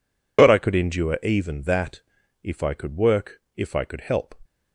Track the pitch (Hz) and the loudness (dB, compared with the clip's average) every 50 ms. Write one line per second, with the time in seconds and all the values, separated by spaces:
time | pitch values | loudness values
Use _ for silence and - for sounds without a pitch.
0 | _ _ _ _ _ _ _ - 147 123 110 101 - 110 95 92 87 87 82 87 | _ _ _ _ _ _ _ 6 8 8 8 6 4 0 0 0 0 0 -2 -2
1 | 85 80 80 - - 107 110 104 87 87 76 71 69 80 90 92 90 - - - | -2 -2 -2 -2 -2 -2 -2 -2 -2 -4 -10 -8 -2 -2 -2 -2 -2 -6 -10 -20
2 | _ _ _ _ _ _ _ _ - - 80 - 82 73 71 - - 73 71 80 | _ _ _ _ _ _ _ _ -10 -10 -6 -4 -4 -4 -4 -6 -8 -10 -4 0
3 | 110 117 107 101 - - - _ _ _ _ - 104 - - 73 64 _ - - | 2 2 2 0 -2 -8 -20 _ _ _ _ -10 -8 -6 -4 -6 -6 _ -10 -14
4 | - - 127 95 - _ - - - _ _ _ _ _ | -6 -4 -4 -4 -4 _ -20 -20 -20 _ _ _ _ _